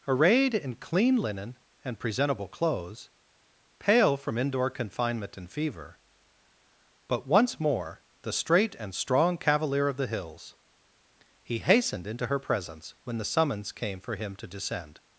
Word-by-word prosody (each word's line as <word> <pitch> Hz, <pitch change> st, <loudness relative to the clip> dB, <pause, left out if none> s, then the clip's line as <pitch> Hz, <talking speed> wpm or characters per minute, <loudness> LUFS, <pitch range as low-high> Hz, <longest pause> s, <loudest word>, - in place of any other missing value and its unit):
Arrayed 210 Hz, -, +5 dB
in 135 Hz, -, -3 dB
clean 230 Hz, +10 st, +3 dB
linen 120 Hz, -, -3 dB, 0.3 s
and 120 Hz, -5 st, -6 dB
presentable 120 Hz, -2 st, -1 dB
clothes, 150 Hz, -, -4 dB, 0.7 s
pale 205 Hz, -8 st, +5 dB
from 115 Hz, -4 st, -5 dB
indoor 130 Hz, 0 st, 0 dB
confinement 120 Hz, -2 st, -4 dB
and 90 Hz, -2 st, -12 dB
fever, 150 Hz, +6 st, -6 dB, 1.1 s
but -, -, -2 dB
once 205 Hz, -, +4 dB
more 115 Hz, -, -2 dB, 0.2 s
the -, -, -5 dB
straight 190 Hz, +6 st, +3 dB
and 105 Hz, -5 st, -9 dB
strong 160 Hz, -, +2 dB
cavalier 150 Hz, -3 st, +2 dB
of 140 Hz, -2 st, -2 dB
the 135 Hz, -2 st, -1 dB
hills, 90 Hz, -9 st, -8 dB, 0.9 s
he 115 Hz, -1 st, -4 dB
hastened 180 Hz, -, +3 dB
into 110 Hz, +3 st, -4 dB
her 140 Hz, 0 st, 0 dB
presence 85 Hz, -, -4 dB
when 120 Hz, -2 st, -5 dB
the 110 Hz, -, -4 dB
summons 135 Hz, -11 st, 0 dB
came 100 Hz, -5 st, -5 dB
for 115 Hz, +3 st, -6 dB
him 100 Hz, -1 st, -7 dB
to -, -, -12 dB
descend. 90 Hz, -6 st, -7 dB
130 Hz, 145 wpm, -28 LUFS, 105-155 Hz, 1.1 s, Arrayed